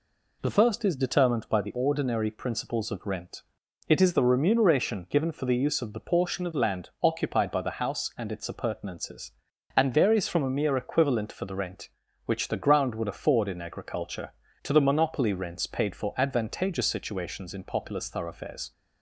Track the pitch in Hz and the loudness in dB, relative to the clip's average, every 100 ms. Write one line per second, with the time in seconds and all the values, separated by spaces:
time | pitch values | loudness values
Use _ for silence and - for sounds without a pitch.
0 | _ _ _ _ 127 - 233 - 202 135 | _ _ _ _ 0 4 4 4 -2 0
1 | 131 - 127 117 - 107 101 123 135 143 | 2 4 4 2 2 0 0 -2 0 0
2 | 131 117 110 - 127 113 - 117 104 95 | 0 0 0 -2 -4 -4 -2 -2 -2 -4
3 | 101 92 90 - _ _ _ _ - 151 | -2 -4 -6 -18 _ _ _ _ 0 4
4 | 185 170 123 127 160 233 202 139 - 87 | 4 4 4 4 4 4 4 4 0 -6
5 | 87 143 160 - 127 123 143 - 110 104 | 0 0 0 -2 0 2 2 -2 -6 -8
6 | - 175 175 - 180 160 110 92 - _ | 0 0 0 -4 -4 0 0 -2 -8 _
7 | 160 160 - 113 101 95 - - 127 147 | 0 0 0 0 2 0 -2 -4 -4 -4
8 | - - 110 107 - - 117 107 101 85 | -8 -6 -6 -6 -6 -4 -4 -2 -8 -8
9 | - - - _ _ _ _ - 135 131 | -12 -12 -16 _ _ _ _ 0 4 4
10 | 190 220 - 165 135 135 151 135 - - | 4 4 2 0 0 0 2 0 0 2
11 | 143 120 107 - 95 95 92 98 - _ | 4 2 -2 -6 -6 -4 -6 -8 -18 _
12 | _ _ - 117 - 101 139 147 131 110 | _ _ -4 -2 -2 0 4 4 4 0
13 | 107 - - 123 98 87 90 - - 90 | -4 0 2 2 2 -4 -6 -10 -8 -6
14 | 85 - 82 _ _ _ - 143 139 147 | -6 -6 -10 _ _ _ 0 2 4 2
15 | 160 - 113 92 87 87 - - 107 - | 0 0 0 0 -4 -6 -6 -2 -4 -2
16 | 101 - 135 123 110 - 190 165 - 101 | -6 -2 -2 -2 -4 -4 -4 -2 -2 -4
17 | - 95 87 - 90 98 - 107 - 98 | -4 -4 -4 -8 -8 -10 -6 -6 -4 -6
18 | - 98 85 - - - - _ _ _ | -4 -6 -6 -8 -12 -10 -12 _ _ _